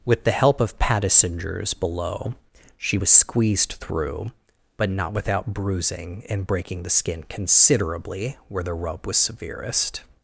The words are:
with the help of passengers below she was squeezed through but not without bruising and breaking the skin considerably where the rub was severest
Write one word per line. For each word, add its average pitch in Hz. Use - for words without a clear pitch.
with 120
the -
help 139
of -
passengers 90
below 87
she -
was 95
squeezed -
through 80
but 104
not 95
without 104
bruising 92
and 98
breaking 90
the 87
skin 82
considerably 95
where 92
the 87
rub 82
was 98
severest -